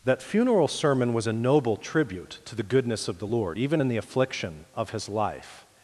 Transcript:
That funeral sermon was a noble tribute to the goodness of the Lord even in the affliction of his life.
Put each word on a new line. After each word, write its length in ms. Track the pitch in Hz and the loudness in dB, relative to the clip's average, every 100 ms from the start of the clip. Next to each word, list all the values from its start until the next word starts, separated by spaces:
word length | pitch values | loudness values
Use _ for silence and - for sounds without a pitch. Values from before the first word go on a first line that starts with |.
That 200 | 127 131 | 2 0
funeral 440 | - 208 254 214 143 | 2 2 4 4 4
sermon 460 | - 156 131 120 | 2 2 2 2
was 140 | 117 110 | 0 0
a 60 | |
noble 440 | 110 123 151 120 101 | 0 4 4 4 -2
tribute 640 | - 165 127 90 76 - | 0 0 0 -4 -12 -16
to 100 | - | -10
the 80 | 110 | -8
goodness 440 | 101 127 120 107 - | 0 2 2 -4 -4
of 120 | 90 | -6
the 80 | |
Lord 340 | 104 117 92 80 | -2 -2 -2 -2
even 240 | 135 160 | 0 2
in 80 | 131 | 2
the 100 | 113 | 0
affliction 680 | - 127 127 - 98 78 78 | -2 0 0 -2 -8 -10 -12
of 160 | - 113 | -6 -4
his 180 | 107 - | -6 -4
life. 580 | 104 101 69 - - - _ | -2 -2 -4 -14 -20 -20 _